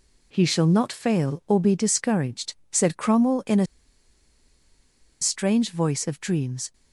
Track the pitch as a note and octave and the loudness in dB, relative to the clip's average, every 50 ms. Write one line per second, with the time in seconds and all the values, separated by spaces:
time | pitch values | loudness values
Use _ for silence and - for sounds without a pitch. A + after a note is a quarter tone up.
0 | _ _ _ _ _ _ - - F3+ D#3+ - - D#3+ D#3+ F3 G#3+ B3 - - - | _ _ _ _ _ _ 0 0 2 2 2 2 4 4 4 2 2 -2 -8 -6
1 | - A#3+ A3 F3+ D3 C#3 C#3+ E3 _ - G#3 G3 F3 G#3 G3 F3+ A3+ G#3 - - | -2 0 0 0 0 -2 -4 -6 _ 0 0 2 4 2 2 2 0 -2 -2 -2
2 | - B3 A3+ F3+ C#3 B2+ A#2 - - - - _ _ _ - - G3 F3 D#3+ - | -2 -2 0 0 -2 -4 -6 -10 -14 -14 -14 _ _ _ -2 0 0 0 0 -2
3 | - - A3 A#3 A#3+ B3+ C4 B3+ - - G#3+ G3+ F#3+ - _ _ _ _ _ _ | 0 2 4 4 4 2 0 -2 -2 0 2 2 2 0 _ _ _ _ _ _
4 | _ _ _ _ _ _ _ _ _ _ _ _ _ _ _ _ _ _ _ _ | _ _ _ _ _ _ _ _ _ _ _ _ _ _ _ _ _ _ _ _
5 | _ _ _ _ - - - - G3 G3 G#3+ A#3 A#3 G#3 F3 E3+ E3 D#3 C#3+ - | _ _ _ _ -6 -6 -4 -2 0 0 2 2 0 -2 -2 -2 -2 0 -2 -2
6 | - E3+ D3 - - - F#3 D#3 C3+ B2+ B2+ B2+ - - _ _ _ _ | -4 -6 -8 -8 -4 -4 -2 -2 -2 -4 -6 -8 -10 -14 _ _ _ _